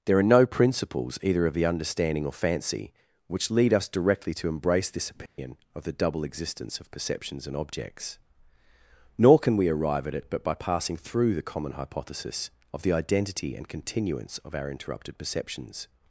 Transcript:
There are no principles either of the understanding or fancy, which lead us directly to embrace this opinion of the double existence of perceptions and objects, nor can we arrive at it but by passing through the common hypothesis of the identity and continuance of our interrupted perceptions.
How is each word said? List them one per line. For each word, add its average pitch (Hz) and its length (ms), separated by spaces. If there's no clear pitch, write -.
There 95 120
are 101 160
no 127 140
principles 101 720
either 87 240
of 80 80
the 82 120
understanding 80 600
or 69 60
fancy, 71 600
which - 240
lead 117 200
us 101 160
directly 95 480
to - 120
embrace 87 420
this - 220
opinion - 460
of 78 80
the 80 100
double 80 300
existence 73 560
of - 100
perceptions - 560
and 69 100
objects, - 640
nor 131 220
can 117 200
we 92 120
arrive 76 380
at 69 80
it 71 160
but - 120
by 78 120
passing 87 420
through 117 380
the 76 100
common 73 280
hypothesis - 760
of - 80
the 90 120
identity 92 640
and - 120
continuance 80 720
of - 160
our 69 160
interrupted - 480
perceptions. - 680